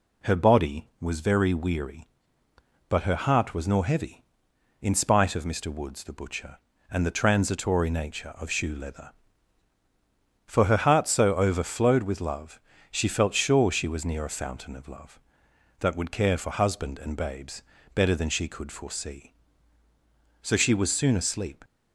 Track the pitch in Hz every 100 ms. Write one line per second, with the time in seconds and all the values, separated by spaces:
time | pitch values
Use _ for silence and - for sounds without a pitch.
0 | _ _ - 92 110 117 78 73 - _
1 | 85 80 87 101 95 85 87 82 67 76
2 | - _ _ _ _ _ _ _ _ 90
3 | 98 87 - 131 - 87 85 101 95 156
4 | - - _ _ _ _ _ _ 107 98
5 | - 104 95 87 82 82 82 73 71 69
6 | - 73 71 - - - _ _ _ 90
7 | 85 - 110 104 92 92 - 92 82 82
8 | 76 - - - 82 - 80 73 69 -
9 | 73 _ _ _ _ _ _ _ _ _
10 | _ _ _ _ - - 101 107 147 151
11 | - - 104 90 98 90 85 - 117 131
12 | 98 92 82 73 80 - _ _ _ -
13 | 107 - 101 - - 135 110 - 82 80
14 | 78 78 76 - 69 62 - 65 67 67
15 | - - _ _ _ _ _ _ 92 85
16 | 87 - 101 90 90 - 104 90 69 69
17 | 76 73 76 67 69 - _ _ _ -
18 | 95 85 80 - 82 - 73 - 71 -
19 | 78 69 - _ _ _ _ _ _ _
20 | _ _ _ _ - 107 - 104 95 -
21 | 143 104 - - 90 - - _ _